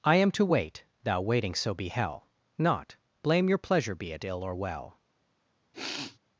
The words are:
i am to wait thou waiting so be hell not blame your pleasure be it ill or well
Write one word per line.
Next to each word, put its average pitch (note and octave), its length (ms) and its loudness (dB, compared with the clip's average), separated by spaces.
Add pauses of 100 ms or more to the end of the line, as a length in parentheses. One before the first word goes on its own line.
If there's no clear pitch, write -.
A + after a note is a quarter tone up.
i D#3 120 6
am G3 160 6
to G#3 140 2
wait A#2+ 380 0 (200)
thou F#2 180 2
waiting G#2+ 320 0
so G#2 200 -2
be F#2 160 -6
hell F2+ 380 -4 (300)
not D#3 380 0 (260)
blame F3 280 2
your F#3+ 80 4
pleasure B2 380 0
be D#2+ 180 -8
it D#2 100 -8
ill F#2 200 -4
or F#2 120 -4
well F2+ 440 -6 (1400)